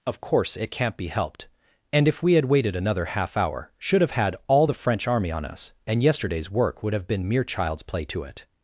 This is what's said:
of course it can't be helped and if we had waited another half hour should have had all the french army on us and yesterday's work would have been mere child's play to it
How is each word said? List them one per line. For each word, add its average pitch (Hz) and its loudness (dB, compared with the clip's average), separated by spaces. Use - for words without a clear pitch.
of 120 -6
course - 0
it 104 -6
can't 117 -4
be 92 -6
helped 82 -6
and 147 6
if - 0
we 175 4
had 156 6
waited 127 2
another 90 0
half 95 -4
hour 90 -2
should - 2
have 160 2
had 101 0
all 143 6
the 143 2
french - -2
army 110 0
on 78 -4
us - -8
and 95 0
yesterday's 87 0
work 104 0
would 107 -2
have 98 -4
been 95 -2
mere 123 0
child's 80 -4
play 80 -4
to 80 -6
it - -16